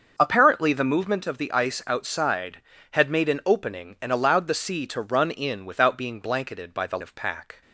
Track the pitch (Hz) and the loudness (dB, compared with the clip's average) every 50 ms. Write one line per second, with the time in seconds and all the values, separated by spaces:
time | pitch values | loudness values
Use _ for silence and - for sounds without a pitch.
0 | _ _ _ - 147 - - 240 262 302 - - 160 156 143 131 135 131 143 170 | _ _ _ 2 2 4 6 6 6 6 6 4 2 2 2 2 2 2 2 0
1 | 190 185 208 190 185 180 139 120 147 - - 127 123 127 - - - - 123 123 | 2 0 -2 -2 -2 -6 -6 -6 -6 0 0 0 0 0 -2 -6 -4 -4 -4 -4
2 | - - - 165 156 139 107 90 92 90 87 - _ _ - - - _ - 156 | -4 -6 -4 -2 0 0 0 -2 -4 -8 -12 -18 _ _ -20 -20 -20 _ 2 2
3 | 147 135 156 160 160 151 143 147 _ 180 233 220 - 117 98 90 87 87 101 _ | 2 2 2 0 2 2 0 0 _ 2 2 2 2 -8 -8 -8 -14 -14 -12 _
4 | 127 123 127 120 127 139 160 185 180 156 156 - - - 185 165 131 - - 123 | -2 -2 0 2 4 4 2 2 2 -2 -4 -4 -4 -6 -6 -6 -6 -6 -6 -8
5 | 110 104 127 131 151 165 - - 143 139 117 101 95 92 90 - 127 127 127 123 | -4 0 2 2 2 0 -2 -6 -4 -6 -6 -6 -8 -10 2 4 2 2 2 0
6 | 127 123 117 104 - 110 123 131 131 - 113 95 87 85 _ 95 92 90 - 92 | -8 -8 -8 -8 -4 -4 -4 -2 -4 -6 -10 -12 -12 -10 _ -6 -4 -4 -4 -6
7 | 85 - _ - - 98 85 80 - _ - - _ _ | -6 -10 _ -6 -6 -4 -4 -6 -12 _ -20 -20 _ _